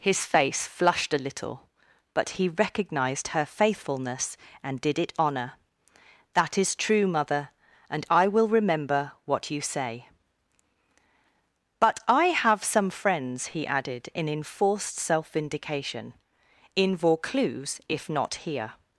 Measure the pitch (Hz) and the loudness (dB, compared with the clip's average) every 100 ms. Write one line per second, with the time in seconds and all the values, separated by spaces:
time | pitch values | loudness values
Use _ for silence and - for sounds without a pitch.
0 | 196 190 - 165 139 - - - 175 - | 2 0 4 4 4 -2 -8 2 2 2
1 | - 147 131 - - 110 _ _ _ _ | 0 -2 -2 -6 -8 -8 _ _ _ _
2 | _ - - - 185 165 208 - 196 147 | _ -4 -2 0 0 2 0 -2 -4 0
3 | 131 135 - 165 147 - 214 202 - 135 | 0 -2 -2 -2 -2 2 2 2 -6 -4
4 | 127 131 - - - - 139 135 151 147 | -4 -6 -8 -10 -20 -12 -8 -2 -2 0
5 | 170 - 156 135 123 - _ _ _ _ | -2 0 0 0 -8 -12 _ _ _ _
6 | - _ _ - 165 - 190 - - 214 | -20 _ _ 0 0 0 0 -2 2 2
7 | 196 160 147 147 139 _ _ _ _ 151 | 4 0 0 -2 -4 _ _ _ _ -8
8 | - 170 196 208 220 226 208 160 139 143 | 2 4 4 4 4 2 2 0 0 -2
9 | 143 - - 139 - 147 - 147 127 117 | -2 -12 -2 -2 -2 -6 -4 -4 -6 -8
10 | - _ _ _ _ _ _ _ _ _ | -16 _ _ _ _ _ _ _ _ _
11 | _ _ _ _ _ _ _ _ 220 - | _ _ _ _ _ _ _ _ 4 4
12 | - 262 359 311 233 214 - 220 196 - | 2 4 4 2 2 2 2 2 2 0
13 | 202 170 127 127 - 165 - 139 131 123 | 0 0 -2 -6 -6 -6 -2 -2 -2 -10
14 | - - 156 151 151 - 202 202 - - | -8 -4 -2 -4 -6 0 0 2 -6 -8
15 | - 160 156 160 151 151 - 143 135 120 | 0 -2 0 -6 -4 -8 -4 -6 -6 -10
16 | 113 - _ _ _ _ _ - 190 180 | -12 -16 _ _ _ _ _ 0 2 4
17 | 170 160 - 269 208 127 139 - - 156 | 4 4 2 0 0 -2 -8 -10 -6 -6
18 | - 147 - - - 139 110 - _ | -2 -2 -2 -6 -6 -6 -6 -12 _